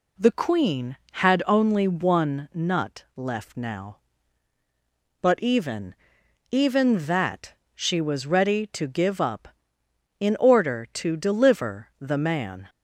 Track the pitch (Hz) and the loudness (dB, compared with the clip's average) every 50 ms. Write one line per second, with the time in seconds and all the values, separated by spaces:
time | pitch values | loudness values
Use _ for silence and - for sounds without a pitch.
0 | _ _ _ 190 190 233 - - - - 349 339 302 196 143 127 123 123 143 _ | _ _ _ 2 2 4 4 4 -2 0 2 2 2 0 0 -2 -6 -8 -10 _
1 | _ _ - - - 185 185 175 - - 208 214 220 220 214 202 196 190 175 160 | _ _ -6 2 4 4 4 4 2 2 2 2 4 2 2 2 0 0 0 0
2 | 175 180 180 170 160 147 139 139 147 - - 170 165 175 190 170 101 104 _ - | 2 2 4 4 2 0 -2 -6 -8 -10 -6 -4 -2 -2 -2 -2 -4 -4 _ -20
3 | _ _ _ - 127 127 120 107 - - _ 127 120 117 107 98 95 104 104 _ | _ _ _ -10 -8 -6 -6 -8 -10 -12 _ -10 -8 -8 -8 -10 -12 -14 -18 _
4 | _ _ _ _ _ _ _ _ _ _ _ _ _ _ _ _ _ _ _ _ | _ _ _ _ _ _ _ _ _ _ _ _ _ _ _ _ _ _ _ _
5 | _ _ _ _ - 180 175 - - 240 247 247 170 139 113 104 98 90 - _ | _ _ _ _ 0 0 0 2 0 0 0 0 -2 -4 -8 -8 -10 -12 -16 _
6 | _ _ _ _ _ _ _ _ _ _ - 262 285 277 240 269 262 254 233 185 | _ _ _ _ _ _ _ _ _ _ -2 0 0 2 2 2 2 2 2 0
7 | 147 147 175 185 180 113 - - - - _ _ _ _ _ - - - 185 165 | 0 -2 -2 -2 -2 -2 -6 -10 -18 -20 _ _ _ _ _ -8 -6 -4 -2 -2
8 | 156 151 147 135 127 143 175 185 196 202 208 214 214 - - - 156 135 127 175 | -2 -2 -4 -4 -2 0 2 2 2 2 0 -2 -4 -6 -6 -8 -8 -6 -2 0
9 | 170 196 196 185 160 123 110 - _ - _ _ _ _ _ _ _ _ _ _ | 0 0 0 -2 -4 -4 -4 -8 _ -20 _ _ _ _ _ _ _ _ _ _
10 | _ _ _ _ 202 208 214 - - 254 254 226 175 147 120 117 117 _ _ - | _ _ _ _ -2 0 0 4 6 6 6 6 4 0 -4 -6 -8 _ _ -6
11 | - 170 165 156 170 202 202 214 262 269 233 - 135 110 98 101 113 _ _ _ | -4 -4 -4 -2 -2 -4 0 4 4 4 4 4 -2 -8 -8 -10 -16 _ _ _
12 | 143 135 147 139 151 160 165 151 117 95 92 95 95 - _ _ | -6 -4 -2 -2 0 -2 -2 -2 -4 -6 -10 -12 -16 -20 _ _